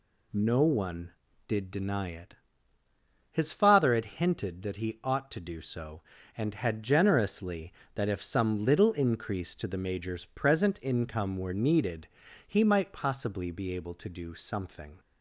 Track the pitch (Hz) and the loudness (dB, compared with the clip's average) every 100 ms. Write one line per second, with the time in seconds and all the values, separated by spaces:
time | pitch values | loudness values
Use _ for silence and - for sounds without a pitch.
0 | _ _ _ 101 110 123 160 123 92 85 | _ _ _ 0 2 4 4 2 0 -4
1 | 85 _ _ _ - 104 95 98 98 101 | -10 _ _ _ -2 -2 -2 -4 -2 -2
2 | 92 82 87 - _ _ _ _ _ _ | -4 -6 -14 -20 _ _ _ _ _ _
3 | _ _ _ - 151 - 202 202 151 117 | _ _ _ -2 -2 4 8 8 8 4
4 | 113 - 175 175 98 87 101 98 110 - | 0 0 0 0 -4 -4 -6 -4 -4 -4
5 | 131 131 131 - 87 82 - 87 78 78 | -2 -2 -4 -10 -8 -10 -10 -10 -10 -12
6 | _ - - - 107 - 123 110 110 147 | _ -20 -16 -6 -6 -2 -2 -2 0 4
7 | 202 147 101 - 90 85 80 - - - | 4 4 2 -4 -6 -8 -10 -16 -12 -4
8 | 101 101 - 123 113 107 107 151 220 147 | -2 -2 0 0 2 2 2 4 4 4
9 | 127 113 - 95 85 - 101 92 92 92 | 0 0 -2 -4 -4 -6 -6 -4 -2 -4
10 | 87 87 - - 143 160 202 196 131 123 | -4 -8 -10 -2 2 4 2 0 -2 0
11 | 117 117 95 95 92 95 131 165 101 82 | 0 -2 -2 -2 -2 0 2 2 0 -6
12 | 80 _ - - _ 208 220 202 185 - | -14 _ -20 -20 _ 2 4 4 2 -4
13 | 139 131 113 95 87 87 95 90 85 87 | -4 -2 -4 -4 -4 -4 -4 -4 -6 -10
14 | 98 87 85 82 - 104 92 - 73 87 | -10 -8 -10 -8 -6 -6 -6 -12 -16 -18
15 | _ _ | _ _